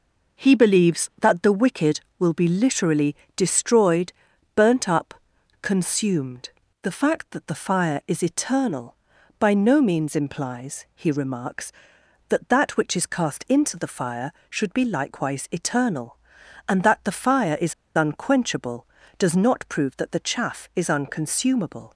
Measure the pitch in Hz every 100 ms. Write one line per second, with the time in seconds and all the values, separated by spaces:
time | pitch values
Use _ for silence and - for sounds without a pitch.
0 | _ _ _ _ 269 269 226 190 170 165
1 | - _ 220 175 208 196 254 - 156 151
2 | _ _ 175 160 170 180 254 - 175 151
3 | 147 - _ - 180 - - 233 196 165
4 | 180 _ _ _ _ - 214 254 - 165
5 | - - _ _ _ _ - 196 175 -
6 | 214 175 131 123 - _ _ _ 190 -
7 | 285 320 - - - 156 - 185 170 143
8 | - 175 170 - - 269 254 139 120 _
9 | _ _ _ _ 214 202 208 294 240 170
10 | 151 156 143 - 131 123 135 - - _
11 | 170 143 135 123 127 - - _ _ _
12 | _ _ _ 214 - 254 - - - 180
13 | - - 160 - - 277 294 175 165 -
14 | 123 120 135 _ _ - 202 262 247 156
15 | 143 - 139 139 - 170 - 240 247 151
16 | 117 _ _ - - - - 185 202 -
17 | - - 254 269 190 151 170 - _ 165
18 | 156 - - 269 233 143 123 120 _ _
19 | - _ 185 180 226 247 - - 139 -
20 | - 165 - - 190 - - - 175 151
21 | 139 - 151 - 254 262 165 117 117